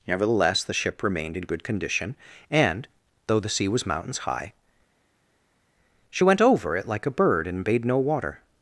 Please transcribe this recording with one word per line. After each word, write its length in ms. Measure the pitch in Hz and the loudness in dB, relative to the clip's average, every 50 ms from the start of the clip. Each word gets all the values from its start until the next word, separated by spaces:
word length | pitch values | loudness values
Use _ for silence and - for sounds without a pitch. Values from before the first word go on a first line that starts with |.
| _ | _
Nevertheless 560 | - 90 92 104 110 120 104 87 82 95 - - | -2 0 2 2 2 4 4 4 4 2 0 -4
the 100 | - - | -4 -6
ship 300 | - - 98 - - - | -2 -4 -4 -4 -2 -4
remained 340 | 104 92 80 78 82 82 | -2 -2 -2 -4 -4 -6
in 60 | 90 - | -8 -6
good 200 | - 85 80 _ | -6 -6 -6 _
condition, 520 | - 110 95 82 71 - - 85 98 139 _ - - - - - _ | -4 -4 -4 -4 -4 -4 -4 -4 -6 -10 _ -18 -20 -20 -20 -10 _
and, 380 | 147 156 143 95 80 120 - _ _ _ _ _ _ _ _ | 0 2 2 2 0 -4 -10 _ _ _ _ _ _ _ _
though 120 | - 110 110 | 0 0 0
the 100 | 92 107 | 0 -2
sea 180 | - - 101 | -2 -2 0
was 180 | 98 107 123 - | 0 0 -2 -2
mountains 340 | 98 76 82 - - - - | -2 -4 -4 -4 -8 -10 -6
high, 340 | - - 64 62 - - _ _ _ _ _ _ _ _ _ _ _ _ _ _ _ _ _ _ _ _ _ _ _ _ _ _ _ _ _ _ _ _ | -6 -6 -6 -6 -8 -12 _ _ _ _ _ _ _ _ _ _ _ _ _ _ _ _ _ _ _ _ _ _ _ _ _ _ _ _ _ _ _ _
she 140 | - - | -2 2
went 200 | 185 190 190 190 | 4 4 6 6
over 340 | 214 254 233 151 - 78 82 | 6 6 6 4 0 -2 -4
it 100 | 92 - | -4 -2
like 200 | 117 107 104 - | -4 -4 -2 -4
a 40 | 143 | -4
bird, 360 | 127 - 196 170 101 82 80 | 0 2 4 4 4 2 0
and 180 | 90 87 92 92 | -2 -4 -2 0
bade 200 | 107 110 120 117 | 0 0 2 2
no 140 | 120 127 135 | 0 0 0
water. 440 | 131 143 156 135 - - - - _ _ _ _ | 0 0 -2 -2 -4 -6 -8 -10 _ _ _ _